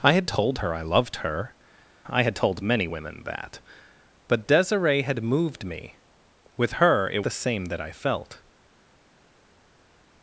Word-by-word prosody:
I 145 - +9
had 185 0 +3
told 135 -1 0
her 85 - -2
I 80 - -6
loved 80 - +1
her; - - -5 0.5
I - - +3
had - - 0
told - - 0
many 105 -3 +2
women 80 -2 -9
that. - - -9 0.7
But 110 -3 +1
Desiree 165 -3 +4
had 135 -4 -3
moved 140 +2 -1
me; 85 -4 -11 0.6
with 120 -1 0
her 165 - +5
it 105 - -1
the - - -2
same 110 -8 -2
that 85 -1 -6
I 80 0 -7
felt. 80 - -5
120 Hz, 155 wpm, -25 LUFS, 85-145 Hz, 0.7 s, I